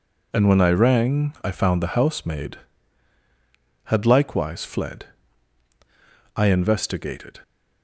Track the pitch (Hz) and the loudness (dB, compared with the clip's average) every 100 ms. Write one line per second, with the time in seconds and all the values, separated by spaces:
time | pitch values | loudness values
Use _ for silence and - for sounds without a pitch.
0 | _ _ _ 113 101 95 90 90 123 123 | _ _ _ 0 4 4 4 4 4 2
1 | 120 143 147 - 98 - 95 90 85 123 | 0 -2 -4 -6 -8 -2 0 0 -2 0
2 | 143 - 82 78 71 - _ _ _ _ | -2 -2 -8 -6 -8 -12 _ _ _ _
3 | _ _ _ _ _ _ _ _ - 110 | _ _ _ _ _ _ _ _ -2 0
4 | 113 131 147 - 78 80 - - 78 - | 4 4 2 -4 -4 -8 -8 -6 -8 -10
5 | - _ _ _ _ _ _ _ _ _ | -20 _ _ _ _ _ _ _ _ _
6 | _ _ _ - 104 92 90 107 - 85 | _ _ _ 0 2 2 2 0 -2 -6
7 | 78 65 - - - _ _ _ | -8 -12 -14 -20 -20 _ _ _